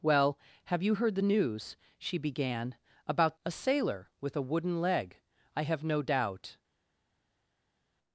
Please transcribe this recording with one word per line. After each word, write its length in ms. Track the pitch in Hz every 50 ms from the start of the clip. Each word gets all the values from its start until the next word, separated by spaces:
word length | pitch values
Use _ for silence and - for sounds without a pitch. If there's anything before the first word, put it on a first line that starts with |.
| -
"Well, 360 | 156 147 143 139 143 147 _ - - - _ _
have 180 | - 180 165
you 140 | 180 208 220
heard 180 | 185 240 226 190
the 80 | 190
news," 560 | 196 202 202 220 175 120 107 110 - - - _ _ _ _ _
she 180 | - - -
began, 580 | 165 139 151 127 147 135 127 123 117 117 127 127 _ _ _ _ _ _
"about? 320 | - 147 156 165 160 - _ _
A 80 | 180
sailor, 580 | - - - 254 277 294 247 151 104 92 95 _ _ _
with 160 | - 143 -
a 60 | 151
wooden 400 | 135 127 151 165 160 180 175 170
leg, 380 | 170 185 185 139 98 90 - _ _ _ _ _ _ _ _
I 60 | 147
have 220 | 156 139 165 139 151
no 180 | 156 151 151
doubt. 560 | 143 151 143 131 120 104 95 95 - - - _ _ _ _ _ _ _ _ _ _ _ _ _ _ _ _ _ _ _ _ _ _ _ _ _ _ _ _ _ _ _